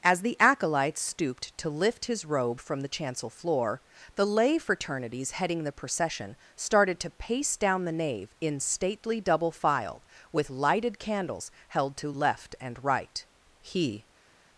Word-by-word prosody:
As 180 0 +6
the 240 +3 -2
acolytes 155 - +6
stooped 125 - -3
to 165 - -2
lift 195 +10 +1
his 235 -7 -3
robe 130 -5 0
from 145 +1 -5
the 140 - -5
chancel 125 -3 -5
floor, - - -1 0.3
the 200 - +4
lay 225 +9 +4
fraternities 135 - -3
heading 170 -3 -2
the 145 - -4
procession 135 - -3 0.2
started 205 -5 +4
to 170 - -4
pace 250 - -1
down 190 -3 +2
the 170 - -2
nave 145 - -4
in 150 -4 -2
stately 215 +9 0
double 170 -4 +2
file, 150 -4 0 0.3
with 150 -3 0
lighted 205 - +1
candles 205 -5 -4 0.2
held 140 0 -1
to 145 +2 -5
left 145 0 -1
and 130 0 -10
right. 135 -2 -1 0.3
He 120 - -3
160 Hz, 150 wpm, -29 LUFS, 135-200 Hz, 0.3 s, As